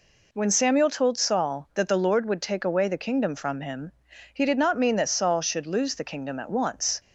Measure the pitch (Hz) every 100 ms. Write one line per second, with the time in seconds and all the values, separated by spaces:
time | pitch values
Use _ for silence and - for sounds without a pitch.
0 | _ _ _ 208 208 202 254 269 302 -
1 | 254 233 - 196 151 143 - - 190 190
2 | 185 220 220 185 - 196 190 175 196 175
3 | - 269 196 143 143 139 135 131 160 _
4 | _ - - - 277 269 311 330 247 214
5 | 143 - 185 170 165 170 151 196 269 -
6 | - 147 135 131 117 214 202 - - -
7 | _